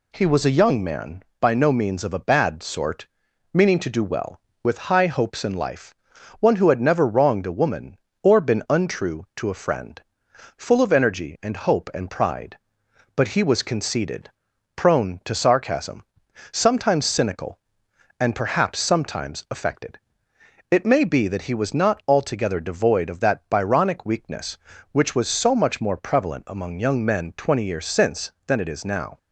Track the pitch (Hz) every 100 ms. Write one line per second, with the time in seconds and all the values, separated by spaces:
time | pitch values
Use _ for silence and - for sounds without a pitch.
0 | _ - 180 147 139 135 220 123 90 69
1 | 57 92 _ _ 120 117 151 127 101 92
2 | 101 90 - 143 98 80 - - 76 90
3 | - _ _ _ _ 170 196 175 139 120
4 | 98 71 - - _ _ 117 117 - 185
5 | 185 139 113 - 107 95 69 - - _
6 | _ - - - 220 208 185 127 131 170
7 | 135 110 143 104 95 87 156 82 65 -
8 | _ _ 190 214 135 110 - 156 180 -
9 | 92 80 - - 107 92 - 69 60 -
10 | _ _ _ - - _ - 240 240 147
11 | 123 90 76 80 107 107 - 110 - 90
12 | 92 - 104 64 - - _ _ _ _
13 | _ - 120 202 185 113 - 110 - 120
14 | 90 60 - _ _ _ _ - 180 156
15 | 98 90 - 113 127 127 - 73 - -
16 | _ _ _ - - - 220 254 - 165
17 | - - 117 90 73 - _ _ _ _
18 | _ _ 123 - 110 - 120 - - 170
19 | 143 - 69 78 - - 80 - - -
20 | _ _ _ _ _ _ _ 180 214 269
21 | 240 143 98 95 - 117 104 143 196 208
22 | - 139 - 104 107 90 85 87 113 104
23 | 87 87 110 98 _ 104 95 131 190 175
24 | 107 117 - 78 - - _ - _ 135
25 | 151 127 113 - 233 254 143 - 107 90
26 | - 139 92 67 - 98 90 87 123 135
27 | 110 101 85 - - 135 101 80 - -
28 | 143 73 - _ - 131 82 73 98 98
29 | 64 - _